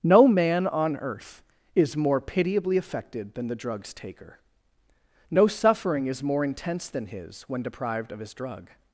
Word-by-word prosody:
No 205 +10 +10
man 180 -4 +3
on 155 -4 -1
earth 130 -6 -10 0.3
is 155 -1 +3
more 140 -3 +2
pitiably 185 +4 0
affected 115 - -7
than 125 -1 -5
the 120 - -4
drugs 115 -4 -8
taker; - - -16 0.9
no 195 +3 +6
suffering 210 -9 +2
is 130 +1 -5
more 145 +1 0
intense 170 +5 -5
than 130 -7 -7
his 95 -4 -13
when 130 -2 -6
deprived 115 -2 -6
of 105 - -11
his 110 -1 -12
drug. 130 +1 -11
140 Hz, 160 wpm, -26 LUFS, 120-180 Hz, 0.9 s, No